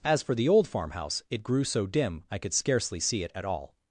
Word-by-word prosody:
As 155 -3 +3
for 130 - -1
the 120 +5 +1
old 215 +2 +7
farmhouse, 80 -3 -4
it 120 -3 -5
grew 130 +4 +1
so 115 -5 0
dim 95 - -1
I - - -5
could - - -7
scarcely 85 - +1
see 95 +4 +1
it 85 - -8
at - - -7
all! - - -5
115 Hz, 245 wpm, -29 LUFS, 85-135 Hz, -, old